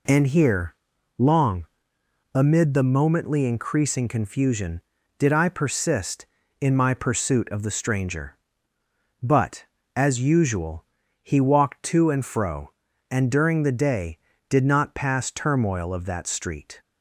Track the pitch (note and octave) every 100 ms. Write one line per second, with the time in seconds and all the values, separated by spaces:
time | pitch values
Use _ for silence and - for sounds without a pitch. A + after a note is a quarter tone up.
0 | - C#3+ C#3 D#3+ D3 F#2+ E2+ _ _ _
1 | _ - B2+ E3 C3 F2+ D#2+ _ _ _
2 | _ _ _ C3 C#3+ D#3+ D#3+ C#3 C3 C3
3 | D#3 E3 G#2 D3 B2+ A#2 - D3+ D3 -
4 | A#2+ A#2 G#2 - C3+ G#2+ F2 E2+ _ _
5 | _ _ C#3 D3+ F3+ - C#3+ - - C3
6 | F2 - - _ _ _ C#3 C3+ B2+ C3
7 | C3+ A2+ - B2+ - G#2 G#2 - - G2+
8 | F#2 E2+ D2 _ _ _ _ _ _ _
9 | _ _ A#2+ D3 F#2+ - - _ _ -
10 | C#3+ A#2+ C3+ E3+ D3+ G2+ D#2+ D#2+ _ _
11 | _ _ - C#3 C3 C#3+ C#3 - - E3
12 | D#3+ C#3 B2+ A2+ F#2+ D2 D2 _ _ _
13 | _ B2+ C3 C#3 D#3+ D#3+ D3 A#2+ C#3+ A#2
14 | E2+ D#2+ _ _ _ C#3 C3+ C#3+ D3 -
15 | C#3+ C3 - - D#3 C#3 G#2+ F#2 E2+ F#2
16 | F2+ F2 - - F2+ D2+ - - _ _